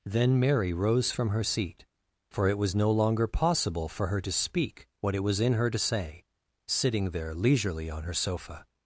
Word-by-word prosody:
Then 120 +5 +3
Mary 125 -9 +2
rose 110 +7 +2
from 120 -3 -1
her 110 +2 -1
seat, 100 -4 -2 0.4
for 95 - 0
it 100 +1 +1
was 100 -2 0
no 105 +1 +2
longer 110 +1 +2
possible 110 - 0
for 100 +5 -4
her 100 +2 -1
to 95 - -6
speak 85 - -1
what 100 -1 -2
it 100 -1 -2
was 100 0 +1
in 120 +3 +3
her 120 +1 +1
to 115 - -3
say, 90 -7 -2 0.4
sitting 110 -8 +1
there 80 -2 -6
leisurely 95 - +1
on 80 0 -8
her 90 +2 -6
sofa. 90 0 -3
105 Hz, 195 wpm, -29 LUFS, 90-115 Hz, 0.4 s, Then